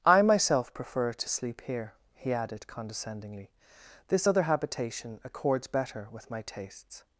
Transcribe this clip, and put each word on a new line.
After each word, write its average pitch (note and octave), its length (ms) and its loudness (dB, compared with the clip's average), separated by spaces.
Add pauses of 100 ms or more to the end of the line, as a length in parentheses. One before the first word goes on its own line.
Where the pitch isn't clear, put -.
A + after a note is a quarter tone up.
"I F#3 180 10
myself G3 500 4
prefer A#2+ 400 -2
to - 160 -8
sleep - 320 -6
here," A2+ 320 -6 (220)
he C3 180 -4
added A2+ 320 -4
condescendingly. G#2+ 840 -10 (560)
"This F#3 200 2
other G3 180 4
habitation C3+ 800 -2
accords C3 420 -2
better B2 460 -4
with A2 180 -16
my A2+ 120 -8
tastes." - 640 -14 (160)